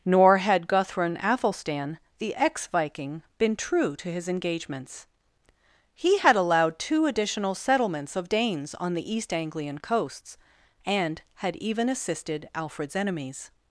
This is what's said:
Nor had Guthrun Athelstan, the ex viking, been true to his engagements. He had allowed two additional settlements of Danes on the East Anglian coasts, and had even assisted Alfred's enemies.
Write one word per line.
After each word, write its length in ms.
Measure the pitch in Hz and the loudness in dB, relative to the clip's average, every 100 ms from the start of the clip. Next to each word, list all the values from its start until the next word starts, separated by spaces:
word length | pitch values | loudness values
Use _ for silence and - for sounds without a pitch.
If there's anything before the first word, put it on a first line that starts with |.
Nor 360 | 185 185 190 190 | 4 8 8 8
had 280 | 196 185 170 | 4 2 4
Guthrun 500 | 196 190 - 170 170 | 0 2 -2 -2 -2
Athelstan, 800 | 196 254 214 - - 147 143 160 _ _ | 0 2 0 -2 -6 -4 -6 -10 _ _
the 160 | 220 | -8
ex 300 | - 311 - | 0 -2 -2
viking, 560 | - 175 151 - 139 160 _ _ | -2 -2 -2 -6 -10 -10 _ _
been 180 | 226 | -2
true 400 | 220 - 349 254 | 0 0 0 0
to 180 | 143 180 | -2 -6
his 160 | 170 170 | -6 -4
engagements. 760 | 180 175 165 - 135 131 - - _ _ _ _ _ _ _ _ | -2 -2 -4 -6 -10 -10 -18 -20 _ _ _ _ _ _ _ _
He 260 | _ 339 403 | _ 2 6
had 180 | 320 214 | 6 6
allowed 420 | 175 165 165 160 | 4 4 4 0
two 280 | - 311 311 | -2 2 2
additional 480 | 220 208 - 196 | 0 -2 -2 -2
settlements 600 | 185 - 262 220 156 143 | -2 0 2 2 -2 -4
of 160 | 190 180 | -6 -2
Danes 460 | 214 233 160 147 | 0 0 -2 -6
on 180 | - 175 | -6 -4
the 220 | 175 - | -4 -4
East 180 | 220 - | -6 -4
Anglian 460 | 170 160 160 147 175 | -4 -4 -6 -6 -8
coasts, 580 | - 226 139 - - - _ _ _ _ | -2 -2 -2 -8 -20 -20 _ _ _ _
and 380 | - 202 165 160 _ - | -2 0 0 -4 _ -6
had 200 | 190 170 | -6 -4
even 320 | 208 220 240 | -4 0 0
assisted 580 | 262 - 160 - 151 - | -2 -4 -6 -4 -6 -6
Alfred's 420 | 160 160 - 147 | -8 -8 -6 -6
enemies. 560 | 190 202 170 131 135 - _ _ | -2 -2 -4 -6 -12 -18 _ _